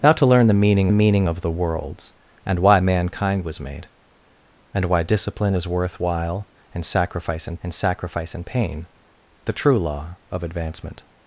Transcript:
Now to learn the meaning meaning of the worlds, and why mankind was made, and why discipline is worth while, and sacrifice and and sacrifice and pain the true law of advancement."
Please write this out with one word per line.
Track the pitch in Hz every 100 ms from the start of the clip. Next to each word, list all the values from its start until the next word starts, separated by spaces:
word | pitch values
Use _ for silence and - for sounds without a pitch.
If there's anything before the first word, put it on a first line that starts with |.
Now | 147
to | 147
learn | 131 127 113
the |
meaning | 101 104 98 95
meaning | 104 107 101 90
of | 85
the | 85
worlds, | 82 87 80 - - - _ _ _
and | - 87
why | 95 98
mankind | 92 90 87 - 98 98
was | 85 -
made, | 69 71 - _ _ _ _ _ _ _ _
and | 101
why | 90 87
discipline | 82 107 - - 104
is | 95 87
worth | 90 90 -
while, | 87 85 85 92 - _ _
and | 92
sacrifice | - 98 87 85 - 82 -
and | 87
and | 90
sacrifice | - 95 90 90 87 82
and | -
pain | 90 123 92 76 82 _ _ _ _ _
the | -
true | - 147 120
law | 82 76 80 87 _
of | 92
advancement." | 85 85 80 - 80 - _ _